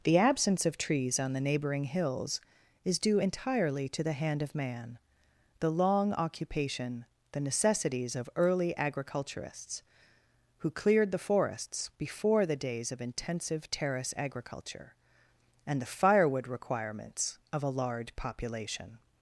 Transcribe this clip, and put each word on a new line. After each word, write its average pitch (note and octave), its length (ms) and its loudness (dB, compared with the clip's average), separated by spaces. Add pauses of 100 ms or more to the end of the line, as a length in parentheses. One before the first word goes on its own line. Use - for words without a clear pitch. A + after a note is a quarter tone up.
The D#3+ 140 6
absence G#3 480 4
of D#3+ 140 0
trees C3 400 0
on C3 140 -2
the C3+ 80 -2
neighboring C#3+ 420 0
hills C#3+ 580 -2 (420)
is F#3 140 0
due G#3 220 4
entirely E3+ 720 0
to - 120 -4
the D#3 120 0
hand D3 280 0
of D3 140 -4
man, A#2+ 420 -6 (640)
the E3 100 4
long G3 460 4
occupation, C3+ 920 -4 (260)
the C#3+ 80 -4
necessities C3+ 760 0
of A#2+ 200 -4
early F3 420 4
agriculturists, - 1040 -6 (760)
who E3 100 -2
cleared G#3 400 4
the F#3 80 -2
forests - 800 0
before G#3 480 2
the D#3 100 0
days A#2+ 360 -4
of B2+ 100 -8
intensive D#3 720 -4
terrace C3 440 -2
agriculture, - 760 -8 (720)
and C#3+ 160 -2
the A#2+ 100 -8
firewood D#3 560 4
requirements A2 920 -6 (120)
of C#3+ 120 -2
a C#3+ 60 0
large B2 460 -4
population. A2+ 840 -6 (220)